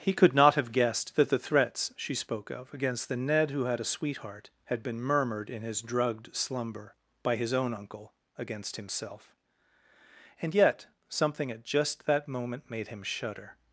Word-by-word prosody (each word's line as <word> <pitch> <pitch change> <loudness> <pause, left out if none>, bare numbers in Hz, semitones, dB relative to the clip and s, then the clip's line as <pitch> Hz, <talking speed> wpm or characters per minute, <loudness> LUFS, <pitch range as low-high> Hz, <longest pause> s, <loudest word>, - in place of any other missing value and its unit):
He 195 - +1
could 180 -4 +7
not 145 +2 +9
have 135 -6 0
guessed 120 -1 +1
that - - +5
the - - +4
threats - - +2
she - - -4
spoke 110 -2 -4
of 125 +2 -10
against 130 -4 -2
the 130 - -3
Ned 150 +4 +2
who 135 -2 -1
had 120 -1 -1
a - - -4
sweetheart 110 -10 -4 0.2
had 125 -2 -2
been 115 -1 -6
murmured 125 -6 0
in 115 -4 -8
his 110 -2 -3
drugged 120 -1 -2
slumber 115 -5 -4 0.3
by 120 -1 +1
his 115 +1 -2
own 130 -2 +1
uncle 105 0 -12 0.2
against 105 -4 -6
himself. 100 -4 -6 1.1
And 165 +1 -4
yet 205 - +5 0.2
something 150 -4 0
at 115 0 -11
just 145 +3 0
that 145 -1 +2
moment 125 +1 -6
made 110 -2 -5
him 105 -4 -12
shudder. - - -6
125 Hz, 180 wpm, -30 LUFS, 115-145 Hz, 1.1 s, not